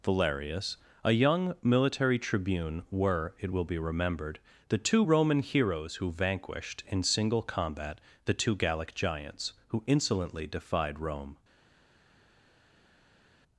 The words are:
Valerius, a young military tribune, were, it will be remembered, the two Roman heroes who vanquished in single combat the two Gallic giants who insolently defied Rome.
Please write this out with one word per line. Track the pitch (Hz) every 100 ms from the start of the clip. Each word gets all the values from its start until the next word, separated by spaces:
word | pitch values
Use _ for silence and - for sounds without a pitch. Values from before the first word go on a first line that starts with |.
Valerius, | - 95 82 69 73 87 - - _ _
a | -
young | 117 135 170 185 -
military | 120 123 135 - 131 123
tribune, | - 107 92 90 80 80 -
were, | 95 98 87 80 -
it | 95
will | 92
be | 85 85
remembered, | 80 82 87 80 78 - _ - _
the | 110
two | - 220
Roman | 185 156 156 147
heroes | - 143 110 80 80
who | - 92
vanquished | 85 92 95 - - - - -
in | 95
single | 87 - 107 117
combat | - - 82 76 76 76 - _ -
the |
two | 95 -
Gallic | 98 87 80 82
giants | - 92 76 73 - - - _
who | 117 -
insolently | 147 - 98 85 80
defied | 78 87 - 87 76 73
Rome. | 80 73 71 71 _ _ _ _ _ _ _ _ _ _ _ _ _ _ _ _ _ _ _ _ _